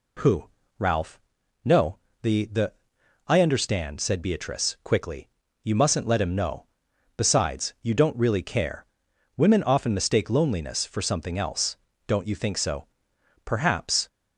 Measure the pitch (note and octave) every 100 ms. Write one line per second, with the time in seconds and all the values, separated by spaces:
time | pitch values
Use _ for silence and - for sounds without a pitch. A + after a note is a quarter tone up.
0 | _ - C#3+ E2+ - _ _ _ F#2+ D#2+
1 | - - _ _ _ _ A#2 D#3+ D#2+ -
2 | _ _ A#2 G#2+ G#2+ G#2+ G2+ _ _ _
3 | _ _ - E3 E3 C3 - G2 D2+ D2
4 | - F#2 F2+ D#2+ - - - - - A2
5 | F2 C#2+ - _ _ _ G#2+ G#2+ C#3+ D3
6 | A2+ A#2 F2+ F#2 E2+ - _ _ _ _
7 | _ - A2+ C#3 E2+ C2 - _ A#2 A2
8 | D3+ A#2+ A#2+ G2+ - A#2+ D2+ - _ _
9 | _ _ _ - F3 A3 B2 C3+ B2+ G2
10 | - A2+ G2 A#2+ D#3+ F2+ C#2+ - - -
11 | - F#2 F#2 F2 E2 - - - _ _
12 | - G#2 F#2 G#2 A2 F2+ - C#2+ - _
13 | _ _ _ _ - A2+ E3 F2 - -
14 | - _ _